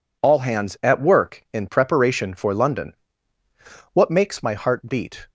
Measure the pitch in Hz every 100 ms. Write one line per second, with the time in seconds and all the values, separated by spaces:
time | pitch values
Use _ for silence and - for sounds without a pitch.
0 | _ _ 135 147 127 107 101 - 120 117
1 | 143 175 87 - _ 110 95 - 131 156
2 | 123 127 98 90 107 98 135 107 73 _
3 | _ _ _ _ _ _ - - _ -
4 | - 170 202 - 120 104 - 123 120 127
5 | - - -